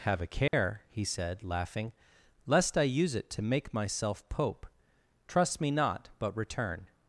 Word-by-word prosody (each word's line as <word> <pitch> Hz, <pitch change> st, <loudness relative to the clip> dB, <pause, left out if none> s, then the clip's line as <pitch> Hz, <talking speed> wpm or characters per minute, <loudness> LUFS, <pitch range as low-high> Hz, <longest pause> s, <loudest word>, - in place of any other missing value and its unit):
Have 100 Hz, -4 st, +1 dB
a 85 Hz, -, -4 dB
care," 135 Hz, -, +1 dB
he 105 Hz, -3 st, -4 dB
said, 95 Hz, +1 st, -3 dB
laughing, 95 Hz, +5 st, -4 dB, 0.5 s
"lest 180 Hz, 0 st, +5 dB
I 155 Hz, -, +7 dB
use 145 Hz, +2 st, +2 dB
it 105 Hz, -, -5 dB
to 100 Hz, -, -4 dB
make 130 Hz, +4 st, 0 dB
myself 105 Hz, -1 st, -2 dB
Pope. -, -, -2 dB, 0.6 s
Trust 180 Hz, -1 st, +3 dB
me 145 Hz, -3 st, +1 dB
not, 150 Hz, -1 st, +1 dB
but 105 Hz, -2 st, -2 dB
return!"' 105 Hz, -4 st, -4 dB
110 Hz, 160 wpm, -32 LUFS, 100-140 Hz, 0.6 s, I